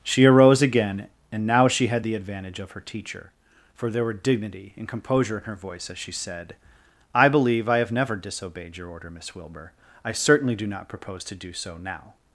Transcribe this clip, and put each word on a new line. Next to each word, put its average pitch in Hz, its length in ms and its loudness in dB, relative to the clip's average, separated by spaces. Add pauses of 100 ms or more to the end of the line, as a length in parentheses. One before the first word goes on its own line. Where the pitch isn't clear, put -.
She - 220 4
arose 131 360 10
again, 107 460 0 (240)
and 110 140 -6
now 120 220 6
she 123 200 0
had 117 180 -2
the 113 120 -4
advantage 95 440 -10
of 95 140 -14
her 98 80 -14
teacher, - 520 -14 (420)
for 117 160 -4
there 117 140 -2
were 113 80 -4
dignity 101 640 -2
and 110 120 -12
composure 117 500 -2
in 98 80 -10
her 107 100 -10
voice 87 340 -14
as 92 80 -14
she - 140 -12
said: 87 440 -12 (600)
"I 131 140 6
believe 120 380 2
I 117 120 2
have 110 120 -2
never 120 240 -2
disobeyed 87 600 -12
your 90 120 -14
order, 85 200 -14
Miss 82 260 -16
Wilbur; 80 380 -16 (320)
I 117 80 -6
certainly 135 420 2
do 107 120 -6
not 98 220 -8
propose 95 360 -14
to - 100 -12
do 90 180 -14
so 85 260 -12
now." 92 380 -12 (180)